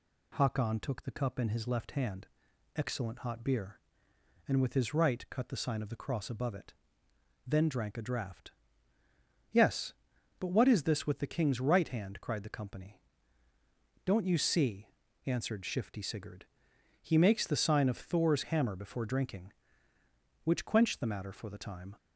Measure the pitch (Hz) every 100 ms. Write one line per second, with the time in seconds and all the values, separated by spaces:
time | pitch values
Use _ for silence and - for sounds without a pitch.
0 | _ _ _ - 139 - 113 110 - 131
1 | - - 135 - 113 113 110 120 - -
2 | 120 95 - _ _ _ _ - - -
3 | 117 113 123 117 123 123 95 - _ _
4 | _ _ _ _ - 135 127 135 120 151
5 | 160 120 - - 123 - - 110 107 113
6 | - 117 - 110 123 98 - _ _ _
7 | _ _ _ _ - 151 160 131 107 123
8 | 107 123 95 - - _ _ _ _ _
9 | _ _ _ _ _ 226 170 - - _
10 | _ _ _ _ 180 185 262 208 143 151
11 | - 139 143 - 151 120 131 185 165 120
12 | 98 98 - 110 101 - 104 95 92 -
13 | _ _ _ _ _ _ _ _ _ _
14 | - 214 185 175 - 170 131 101 - _
15 | _ _ - 123 - 104 - 131 - 107
16 | - 104 92 95 - _ _ _ _ _
17 | - 160 180 220 - 147 - 151 135 120
18 | - 170 165 147 - 160 117 95 98 123
19 | 107 131 131 95 95 _ _ _ _ _
20 | _ _ _ _ - 165 - 220 233 -
21 | 113 101 95 - 104 101 - 90 92 104
22 | _